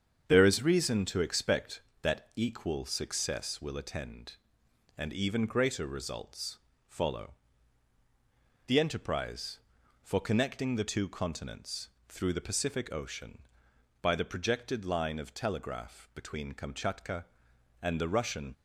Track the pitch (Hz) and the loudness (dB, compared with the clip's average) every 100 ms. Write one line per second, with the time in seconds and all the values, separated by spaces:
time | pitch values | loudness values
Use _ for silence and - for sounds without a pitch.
0 | _ _ _ 92 98 98 147 180 151 110 | _ _ _ 10 10 8 4 4 4 0
1 | 92 95 82 - - 85 - - _ _ | 0 0 0 0 2 2 0 -18 _ _
2 | 82 76 - - 117 113 87 71 65 - | 0 0 -4 -2 -2 -2 -2 -2 -2 -4
3 | - - - 64 - - 73 69 - 80 | -4 -2 -2 -4 -6 -6 -6 -6 -6 -8
4 | 64 57 58 - _ _ _ _ _ - | -8 -12 -16 -20 _ _ _ _ _ -8
5 | 76 92 98 113 110 117 131 - 73 69 | -6 0 0 2 2 2 2 0 -6 -6
6 | 64 58 - - - - _ _ _ - | -6 -8 -10 -10 -10 -10 _ _ _ -2
7 | 82 58 50 - _ _ _ _ _ _ | -2 -2 -10 -18 _ _ _ _ _ _
8 | _ _ _ _ _ _ - 131 160 110 | _ _ _ _ _ _ 4 6 6 -2
9 | - 76 60 60 - - _ _ _ _ | -2 -2 -2 -8 -10 -12 _ _ _ _
10 | - 95 - 110 131 - 131 120 104 107 | -2 -2 2 2 2 0 -2 0 0 0
11 | 98 - 90 76 64 53 - - - _ | -2 -2 -4 -4 -10 -10 -10 -10 -10 _
12 | - - 92 87 - - 139 131 120 78 | -20 -2 0 0 0 0 0 -2 -4 -6
13 | 67 - 53 - - _ _ _ _ _ | -6 -10 -12 -18 -20 _ _ _ _ _
14 | 90 85 87 92 95 120 - 123 92 87 | 2 2 0 -2 0 0 0 -4 0 0
15 | 80 78 71 - 113 80 69 62 60 - | 0 -2 -6 -4 -2 -2 -4 -8 -10 -18
16 | - - - 78 71 67 73 67 98 - | -16 -14 -8 -6 -6 -6 -8 -2 -4 -4
17 | - 87 - _ _ _ _ _ 87 82 | -6 -6 -8 _ _ _ _ _ -2 0
18 | 82 107 120 - 69 - | 2 0 0 -6 -8 -10